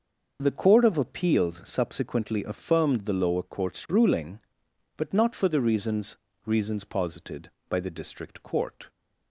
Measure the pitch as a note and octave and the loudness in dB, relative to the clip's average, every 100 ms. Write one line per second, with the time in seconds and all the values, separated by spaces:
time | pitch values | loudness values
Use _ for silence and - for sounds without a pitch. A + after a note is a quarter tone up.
0 | _ _ _ _ C#3 - F#3+ A3 A3+ D#3+ | _ _ _ _ -2 2 6 6 6 2
1 | B2 - F3 B2+ F2 E2+ - - A#2+ - | -4 -2 2 2 2 -2 -4 -2 -2 -2
2 | A#2+ A#2+ G#2+ G#2+ G2 G#2+ - E3 D#3 A#2+ | -2 -2 -2 -4 -4 -8 0 2 2 0
3 | G2+ F#2+ F2+ F2+ - - F#2 - - F#3+ | 0 0 2 0 -4 -4 -4 -4 -2 2
4 | A3+ F#2+ D2+ G#2 _ _ _ _ _ - | 4 2 -4 -14 _ _ _ _ _ -8
5 | D#3+ G3 A#3 - F#3 D#3 A#2 A2 A2 G#2+ | -2 0 0 0 0 2 2 2 0 -2
6 | G2+ - _ _ - A2 G#2 G#2+ - G2+ | -4 -8 _ _ -2 0 0 -4 -4 -2
7 | F2+ E2 - D2+ - _ _ F#2 F2+ E2 | -2 -4 -10 -10 -12 _ _ -4 -4 -6
8 | - - D#2+ - - D#3 D2 _ - _ | -8 -8 -12 -14 -6 -4 -4 _ -20 _
9 | _ _ _ | _ _ _